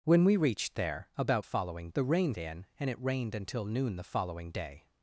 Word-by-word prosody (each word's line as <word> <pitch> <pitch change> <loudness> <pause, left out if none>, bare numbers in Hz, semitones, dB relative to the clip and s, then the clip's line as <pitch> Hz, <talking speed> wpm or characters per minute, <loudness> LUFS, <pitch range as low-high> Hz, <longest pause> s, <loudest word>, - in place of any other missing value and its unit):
When 170 +2 +8
we 200 +2 +8
reached 145 - +2
there, - - -3
about - - +2
following, 85 -1 -4
the 135 - +2
rain 160 0 +3
in 85 +2 -7
and 140 -2 0
it 125 - -5
rained 130 -4 -1
until 105 +2 -4
noon 115 -1 -1
the 90 - -7
following 85 -1 -4
day. - - -7
115 Hz, 205 wpm, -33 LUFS, 90-140 Hz, -, When